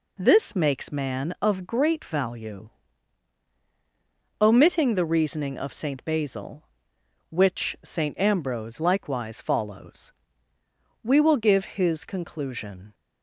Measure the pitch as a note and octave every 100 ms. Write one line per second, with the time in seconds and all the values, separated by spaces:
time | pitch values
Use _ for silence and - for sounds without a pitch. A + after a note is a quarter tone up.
0 | _ - F#3+ G#4 - F#3 D#3 C3+ - C#3+
1 | C3+ C3 D3 - G#3+ F#3+ F3+ A#3 D#4 D#4+
2 | - D#3 A#2+ A#2+ A2 G2+ G#2+ _ _ _
3 | _ _ _ _ _ _ _ _ _ _
4 | _ _ _ _ G#3+ A#3+ D#4+ - C4+ F#3+
5 | E3 E3 D#3 D3+ C#3 C#3 C#3 - D3+ C3+
6 | - D#3+ D3 G#2+ - D3 _ _ _ _
7 | _ _ _ E3 F#3+ - - - - -
8 | D3+ - G3+ G3 C3+ A#2+ A2 A#2 E3 F#3+
9 | - B2+ A2 A2+ - C3 G#2+ F#2+ - -
10 | - _ _ _ _ _ _ _ _ _
11 | G#3+ C#4+ D#4 C#4 A3 G3 - - F3+ D#3+
12 | - F#3+ E3+ - C#3 B2 G#2 F#2 G#2 _
13 | _ _